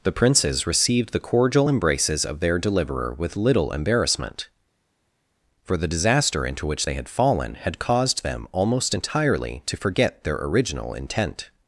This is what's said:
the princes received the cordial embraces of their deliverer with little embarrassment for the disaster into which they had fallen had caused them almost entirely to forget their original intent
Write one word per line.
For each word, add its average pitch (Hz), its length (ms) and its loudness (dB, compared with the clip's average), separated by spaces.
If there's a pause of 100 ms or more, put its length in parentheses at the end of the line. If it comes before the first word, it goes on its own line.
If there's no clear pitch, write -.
the 95 80 0
princes 110 540 2
received 120 480 2
the 92 60 0
cordial 127 500 2
embraces 80 580 2
of 76 140 -6
their 87 180 2
deliverer 73 580 0
with 85 200 -4
little 101 380 2
embarrassment 78 720 -2 (1160)
for 92 140 -2
the 82 80 0
disaster 85 640 0
into 69 180 -6
which 76 220 -2
they 71 80 -2
had 67 160 -6
fallen 90 460 0
had - 220 -6
caused 123 460 0
them - 300 -6
almost 113 420 0
entirely 90 720 -2
to - 120 -6
forget - 480 0
their 78 120 -2
original 71 560 0
intent 69 560 -4 (180)